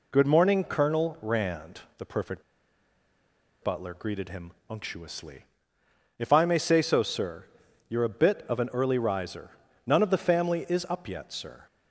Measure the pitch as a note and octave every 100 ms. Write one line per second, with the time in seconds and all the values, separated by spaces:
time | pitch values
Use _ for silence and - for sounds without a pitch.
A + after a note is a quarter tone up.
0 | _ C#3 C#3 D#3 F#3 G3 - - D3 D#3
1 | E3 D3 A2 A2+ F#2+ E2 D#2+ F#2 - _
2 | - A2 - F#2 _ _ _ _ _ _
3 | _ _ _ _ _ _ - F2 F2+ F2
4 | G#2+ G2+ F2+ F2+ F2 _ _ A2 - F2
5 | D#2+ - D#2+ C2+ _ _ _ _ _ _
6 | _ _ A#2 D3 F3 E3+ - E3 D3+ C#3
7 | G#2+ - F#2 E2 - _ _ _ _ A#2
8 | A#2 G2 E3+ G3+ - A#2+ A#2+ B2+ C3 B2+
9 | A2+ G2 F2+ E2+ - - _ _ - D#3
10 | G3+ F#3 - E3+ F3 E3+ - F3+ - F3+
11 | - E2+ - - D2+ B1 - _ _